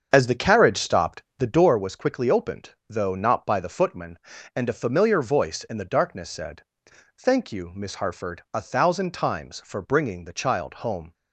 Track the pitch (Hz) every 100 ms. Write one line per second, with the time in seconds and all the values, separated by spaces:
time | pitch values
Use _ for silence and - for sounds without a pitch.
0 | _ 139 120 123 - 226 151 95 - 98
1 | 82 - _ _ 117 156 175 117 95 -
2 | 147 - 123 214 226 62 - _ _ 107
3 | 98 95 110 123 - 104 87 - 185 -
4 | 85 87 - - - 135 120 - 120 143
5 | 226 190 113 143 82 - - 110 92 135
6 | 170 - 85 - 78 78 _ _ _ _
7 | _ _ - 262 - 98 85 98 101 -
8 | 98 - 92 85 _ 113 - 131 165 175
9 | 185 - 143 90 65 - - 107 92 143
10 | 135 87 85 - 139 104 69 - 120 92
11 | 82 _ _